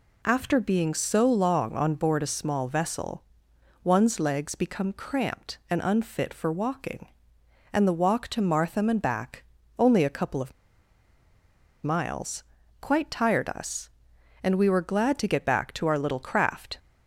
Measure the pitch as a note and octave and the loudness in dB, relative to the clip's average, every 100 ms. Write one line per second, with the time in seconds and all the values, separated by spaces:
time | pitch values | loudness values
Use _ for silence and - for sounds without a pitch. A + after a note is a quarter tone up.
0 | _ _ - B3+ - C4+ G3 F#3 D#3+ D#3 | _ _ 0 0 2 2 4 2 2 -2
1 | - G#3 B3+ A3+ F3+ E3+ A2+ - D#3 D3 | 0 4 4 4 4 2 0 0 0 0
2 | D#3+ D3+ D3 - D3+ C#3 B2+ D3+ E3 - | 0 0 -2 -4 -4 -2 -2 -2 -2 -6
3 | - - _ _ _ _ _ _ F3 F#3 | -8 -10 _ _ _ _ _ _ 2 4
4 | A3+ - D3+ C#3+ D3 - F3+ - F#3+ - | 4 2 0 -2 -6 -6 -6 -4 -6 -6
5 | - C#4 G3 - - - _ F3 - G#3+ | -6 -2 -2 -6 -12 -16 _ -2 0 0
6 | A3 - - - D#3+ E3 A#3 C4+ - - | -2 -6 -6 -4 -4 -2 -6 -6 -10 -12
7 | - _ _ _ _ _ _ - G3 E3+ | -16 _ _ _ _ _ _ 2 2 4
8 | F3+ A#3 - - F#3+ D#3 E3 G#3+ G#3+ A3+ | 2 2 -2 -2 2 2 2 0 0 0
9 | C3 A2+ A#2+ - - _ _ - A#3+ A3+ | 0 -2 -6 -16 -20 _ _ 2 6 6
10 | C#3 - F3+ C#3 B2+ - _ _ _ _ | 4 0 -6 -4 -8 -12 _ _ _ _
11 | _ _ _ _ _ _ _ _ D3 E3+ | _ _ _ _ _ _ _ _ -4 -2
12 | B2 C#2 - - _ _ _ _ - D4 | -2 -6 -8 -12 _ _ _ _ 0 0
13 | - - A3+ E3 - - - - - _ | 0 -2 2 2 -2 -8 -8 -10 -12 _
14 | _ - _ _ F#3+ F#3+ G3+ F#3 E3 G3+ | _ -20 _ _ -2 2 4 2 0 0
15 | A#3+ C#4 G3+ D3 - B2 - - D#3+ D3+ | 0 0 0 0 0 0 -2 -4 0 0
16 | C#3+ C3 - G#3+ D#3+ - - - _ _ | 0 -4 -2 0 0 -2 -16 -18 _ _